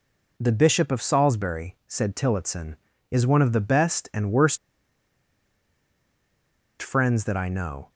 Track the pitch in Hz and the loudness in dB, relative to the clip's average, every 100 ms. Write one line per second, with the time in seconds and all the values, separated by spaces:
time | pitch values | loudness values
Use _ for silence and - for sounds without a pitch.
0 | _ _ _ _ 120 110 156 165 151 127 | _ _ _ _ 0 4 4 4 -2 -2
1 | - 139 143 110 95 82 87 _ _ - | 0 2 2 0 -2 -6 -8 _ _ -4
2 | 107 - 131 101 - 87 82 80 _ _ | -4 0 0 0 -4 -8 -10 -12 _ _
3 | _ 127 120 147 131 113 101 135 165 - | _ 0 2 4 4 2 2 2 2 -2
4 | - - 104 117 151 - _ _ _ _ | -6 -6 0 2 2 0 _ _ _ _
5 | _ _ _ _ _ _ _ _ _ _ | _ _ _ _ _ _ _ _ _ _
6 | _ _ _ _ _ _ _ _ - 139 | _ _ _ _ _ _ _ _ -4 0
7 | 127 117 104 95 90 92 85 69 67 | 2 0 0 -2 -2 -4 -6 -8 -14